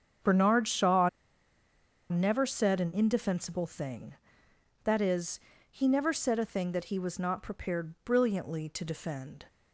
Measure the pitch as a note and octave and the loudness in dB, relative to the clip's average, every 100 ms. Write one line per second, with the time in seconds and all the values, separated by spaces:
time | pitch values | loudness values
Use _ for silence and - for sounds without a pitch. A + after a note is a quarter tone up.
0 | _ _ - F#3+ G3 A#3 A3 - F#3 F#3 | _ _ 2 6 6 4 2 2 4 6
1 | F3+ _ _ _ _ _ _ _ _ _ | 4 _ _ _ _ _ _ _ _ _
2 | _ F3 F#3+ A3+ C4 - G#3 F#3+ E3+ F3 | _ 0 2 2 -2 2 2 2 0 0
3 | A3 A#3 - F3+ - E3+ E3+ - C#3 A2+ | 2 2 0 -4 -4 -6 -6 -6 -8 -8
4 | A2 - _ _ _ _ _ _ - A3 | -12 -18 _ _ _ _ _ _ -2 0
5 | G3 F3+ E3+ - - _ _ - C4+ C4+ | 2 0 -4 -12 -18 _ _ -2 2 2
6 | D4+ - - A3+ A3 G3+ F3+ F3 - F#3+ | 0 -2 -2 -2 -2 -4 -2 -4 -4 -4
7 | F3+ - F3+ F3+ - G3 - F3 E3 - | -4 -4 -4 -4 -8 -10 -4 -4 -6 -12
8 | - B3 B3 G3 C3 D#3+ D#3 - D#3+ D#3 | 0 2 2 -2 -6 -8 -8 -8 -8 -8
9 | E3+ C#3 C3+ C#3+ - _ _ | -8 -8 -10 -16 -20 _ _